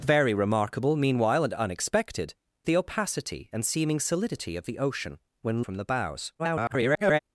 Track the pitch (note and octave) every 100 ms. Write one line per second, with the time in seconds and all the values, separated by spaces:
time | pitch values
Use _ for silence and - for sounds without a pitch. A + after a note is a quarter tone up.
0 | C#3 D3+ C3 G2+ G2+ A2 G#2 - C3 D#3
1 | C#3 B2+ A2 C#3+ C#3 G2 G#2+ F2+ - G#3
2 | A3 - D#2 - _ _ - E3 - -
3 | G3 - - C#2 - A2 A2 D#3+ D#3 D3+
4 | - E3+ A#3 C#3+ - E2+ - A2 C3+ -
5 | - C#2+ _ _ A2+ A2+ A#2+ F#2+ G2+ B2+
6 | F2+ C#2 - _ E3 E3 - C3+ A#2+ D3+
7 | D3 D3+ _